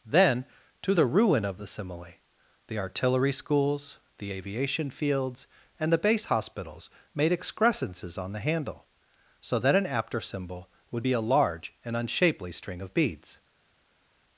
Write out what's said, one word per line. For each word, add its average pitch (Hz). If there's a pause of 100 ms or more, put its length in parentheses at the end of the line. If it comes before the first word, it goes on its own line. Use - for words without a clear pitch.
Then, 127 (360)
to 196
the 170
ruin 147
of 95
the 101
simile, 87 (540)
the 110
artillery 127
schools, 143 (200)
the 101
aviation 113
fields, 135 (320)
and 160
the 160
base 214
hospitals 90 (260)
made 160
excrescences 170
on 95
the 107
handle, 135 (540)
so -
that 135
an 196
apter 123
symbol 92 (220)
would 117
be 127
a 117
large 110 (100)
and 117
unshapely 117
string 90
of 95
beads. 107 (1000)